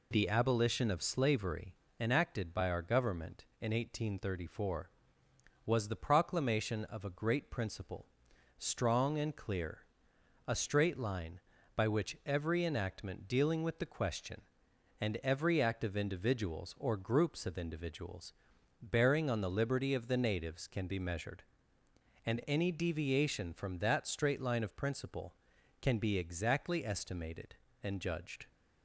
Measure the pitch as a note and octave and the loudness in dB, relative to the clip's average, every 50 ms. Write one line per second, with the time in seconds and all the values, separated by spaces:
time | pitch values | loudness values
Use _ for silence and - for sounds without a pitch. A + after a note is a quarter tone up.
0 | _ _ - A2 G#2 E2+ G#2+ A#2 B2 C3 B2 A2+ A#2 A#2+ - - B2+ A2 F#2 E2+ | _ _ 4 4 4 4 4 2 4 4 4 4 4 2 2 2 2 2 2 0
1 | - - - - C3 D3 D3 A2+ G2 F2+ D#2 E2 E2+ F#2 - _ _ _ _ _ | -2 -2 0 2 2 4 2 2 0 -2 -4 -4 -6 -12 -16 _ _ _ _ _
2 | A2+ A2+ B2 D3+ E3+ - - G#2+ F#2 E2 - - F#2 F2+ F2 F2 E2+ E2+ A#2 C3 | 0 2 4 2 2 2 -2 -4 -4 -2 0 0 2 2 0 0 0 2 2 2
3 | B2 A2+ F2+ E2 D#2+ F2+ F2+ - - _ _ _ - A2 A2 A#2 A#2+ - - - | 4 2 -2 -2 -6 -8 -10 -16 -20 _ _ _ -4 -2 0 -2 -2 -4 -6 -4
4 | A2+ G#2+ G2+ F#2+ - G2 F#2+ F2 F2 E2 - - G#2 G2 F2 D#2 E2 - _ _ | -2 -2 -2 -2 -2 -4 -4 -4 -6 -8 -4 -2 -2 -2 -2 -2 -6 -10 _ _
5 | _ _ _ _ _ _ _ _ _ - _ _ _ G#2+ A2+ A2+ G#2 G#2 A2 - | _ _ _ _ _ _ _ _ _ -20 _ _ _ 2 2 2 2 -2 -6 -8
6 | - - D3 D#3 E3+ - - E3+ C#3+ B2 A2 G#2+ - - A2+ G#2+ G#2+ - - A2 | 2 4 4 4 4 2 -2 0 2 2 2 2 0 -2 -4 -4 -4 -6 -8 -6
7 | F#2+ G2+ F2+ - A2 A2 B2 D3+ - _ - - A2+ G#2+ - - - - F2+ F2+ | -6 -8 -6 -2 0 2 2 2 -2 _ -4 -4 -4 -4 -4 -8 -10 -10 -10 -10
8 | - _ _ _ _ _ - - _ _ _ - - - - - B2+ A#2 A#2 A#2+ | -10 _ _ _ _ _ -20 -20 _ _ _ -8 -6 -6 -2 2 4 4 6 6
9 | C3 C#3+ D3+ D3+ D3 D#3 C#3+ - - - G2+ F2+ E2 D#2 - - - _ _ _ | 4 2 2 0 -2 -2 -4 -6 -4 -2 -2 0 0 -2 -6 -12 -18 _ _ _
10 | _ _ _ _ _ _ _ _ _ - A#2+ - - - - D3 D#3 F3 D3 A#2+ | _ _ _ _ _ _ _ _ _ -4 -2 -2 -2 2 4 4 4 4 2 0
11 | B2+ G#2 F#2+ F2+ E2 E2 F2 F#2 _ _ _ _ _ _ _ - A2 A2 G#2+ G#2+ | -2 -2 -2 -2 -4 -6 -10 -14 _ _ _ _ _ _ _ 2 2 4 4 2
12 | G2 - - - _ D#3 C#3 C#3+ D3 D#3+ F3 F3 F3 E3+ D3+ A2+ G2 F#2+ - - | 0 -2 -8 -8 _ -2 -2 0 2 0 0 2 2 2 0 0 0 -2 -4 -6
13 | - G2 F#2 F#2+ F#2+ G2 B2 B2+ C#3+ D#3 E3 D#3+ D#3+ E3 - - A#3+ - - - | -8 -8 -6 -8 -6 0 2 2 4 4 2 0 0 -2 -2 -4 -8 -8 -2 -2
14 | G#2+ F2 - - - - - - - _ _ _ _ _ _ _ _ _ _ _ | -2 -2 -2 -4 -10 -10 -12 -14 -16 _ _ _ _ _ _ _ _ _ _ _
15 | A2 G#2+ G#2+ - - C3+ C3+ C#3 D#3 E3+ E3+ D#3 B2 A2+ A2 - - G#2 F#2+ G#2 | -2 -2 -2 -2 0 -2 0 2 2 2 2 4 2 2 0 0 -4 -2 0 0
16 | G2+ G2 F#2+ F2+ G2 A#2 C3+ A#2 A2 F2 D#2+ E2+ F2 - - - - C3+ A2 G2 | 0 0 -2 0 0 0 2 2 0 -4 -4 -6 -8 -10 -10 -4 -2 -2 -2 -2
17 | F#2 A2 A#2 D3 F3 D#3+ - - - - E2 F#2 F2 E2 D#2 D#2+ E2+ E2+ E2 - | -2 2 2 2 2 2 -2 -6 -8 -6 -6 -4 -6 -6 -6 -6 -8 -8 -8 -8
18 | F#2 F2 F2 F2 - - - _ _ _ _ _ _ _ _ _ - G2 - A#2 | -10 -10 -10 -12 -14 -18 -20 _ _ _ _ _ _ _ _ _ -8 0 2 4
19 | A#2+ B2+ C#3+ D#3+ D#3+ C#3 A#2 G#2+ G2 F2+ F#2 G#2+ A2+ A2+ C3 B2+ C3+ C#3 C3+ B2+ | 4 4 4 4 2 0 0 2 0 0 2 2 2 2 2 0 0 0 0 -2
20 | A2+ A#2+ B2+ B2+ B2 A2+ G2+ F2+ D#2+ D#2+ D#2+ - - - - G2 F#2 F2 F#2+ F#2+ | 0 0 2 2 4 2 2 0 -2 -4 -6 -8 -14 -6 -4 -4 -2 -2 -2 -2
21 | F#2 F2+ E2+ E2 - - E2+ - - - _ _ _ _ _ _ _ _ _ - | 0 0 -2 -2 -4 -8 -12 -14 -18 -20 _ _ _ _ _ _ _ _ _ -20
22 | _ _ _ - - A2+ A2+ A#2 - - C#3+ D#3 F3 F3+ E3+ D3+ E3+ E3+ D#3+ D3+ | _ _ _ -6 -2 -2 -2 -2 0 0 2 2 2 0 0 0 0 0 0 0
23 | D3+ C3+ C3 C3+ D3+ C#3+ - - F#2+ E2+ E2 - - F#2+ F#2 F2 G#2 G#2+ C3+ D3+ | 2 2 4 4 4 2 0 -2 -4 -6 -6 -6 -6 -6 -4 0 2 2 2 2
24 | - - - - D3+ C#3+ C#3+ - C3 B2 A#2+ A#2 A2 G2+ _ - - C#3 C3+ - | 0 -6 -2 0 0 0 0 0 -2 0 0 0 0 -2 _ -4 -4 -4 -4 -4
25 | - G2 - F#2 F2 F2+ - _ _ _ _ - _ _ _ _ - C#3 B2 G#2+ | -10 -8 -8 -8 -8 -8 -14 _ _ _ _ -20 _ _ _ _ 0 2 2 4
26 | G#2+ G#2+ G2+ F#2 E2+ E2 F2 E2 G2+ A#2 C3 C#3+ - - F3 E3+ A#2 G#2+ G2+ - | 2 2 2 2 0 -2 -4 -2 2 2 2 0 0 -2 -4 -2 0 -2 -2 -4
27 | - - F#2 F2 D#2+ D#2+ E2 - - - - - _ _ _ _ - G2+ G2+ F#2 | -4 -6 -6 -4 -4 -6 -6 -10 -12 -14 -16 -20 _ _ _ _ -4 -4 -4 -2
28 | - F2 E2 D#2+ F2 - - - - - _ _ _ _ _ _ | -2 -2 -2 -4 -6 -12 -14 -16 -16 -20 _ _ _ _ _ _